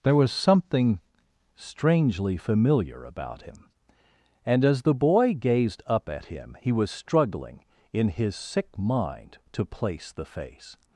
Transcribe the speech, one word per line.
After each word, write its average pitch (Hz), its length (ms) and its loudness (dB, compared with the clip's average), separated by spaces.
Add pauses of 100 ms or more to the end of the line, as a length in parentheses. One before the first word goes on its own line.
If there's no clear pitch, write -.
There 139 120 4
was 139 160 4
something 127 680 2 (560)
strangely 110 800 0
familiar 107 680 0
about 62 380 -12
him, - 280 -20 (720)
and 127 200 2
as 139 180 2
the 151 120 2
boy 185 400 2
gazed 120 520 0
up 110 220 -2
at 71 180 -10
him 64 340 -14
he 123 100 -2
was 110 200 0
struggling 80 760 -2 (280)
in 110 160 2
his 104 280 -2
sick - 400 -6
mind 98 640 -4 (140)
to 104 120 -4
place - 480 -8
the 80 140 -10
face. - 500 -16 (180)